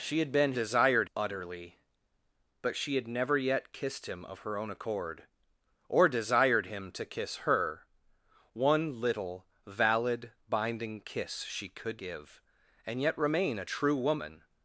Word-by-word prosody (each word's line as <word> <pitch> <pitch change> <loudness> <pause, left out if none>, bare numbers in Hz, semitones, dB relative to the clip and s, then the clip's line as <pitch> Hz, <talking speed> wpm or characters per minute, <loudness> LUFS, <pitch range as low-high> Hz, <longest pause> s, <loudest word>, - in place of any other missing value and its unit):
She 150 - -2
had 160 -4 +1
been 145 -1 +4
desired 120 +1 +4
utterly, 90 -4 -5 0.8
but - - -1
she 140 - -1
had 130 -3 0
never 125 +5 +2
yet 135 0 0
kissed 135 -1 -6
him 90 0 -8
of 95 0 -13
her 105 -1 -5
own 110 +1 -4
accord, 100 -6 -6 0.6
or - - +7
desired 120 +2 +4
him 95 -3 -9
to - - -6
kiss - - -5
her. - - +1 0.6
One 145 +2 +2
little, 95 -6 -3 0.2
valid, 115 +3 +2 0.2
binding 110 -1 -2
kiss - - -6
she - - -6
could - - -8
give, 75 - -11 0.4
and 115 +3 -5
yet 160 +3 +1
remain 150 - +1
a 90 - -6
true 145 0 +1
woman 135 - -2
115 Hz, 150 wpm, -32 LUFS, 100-135 Hz, 0.8 s, or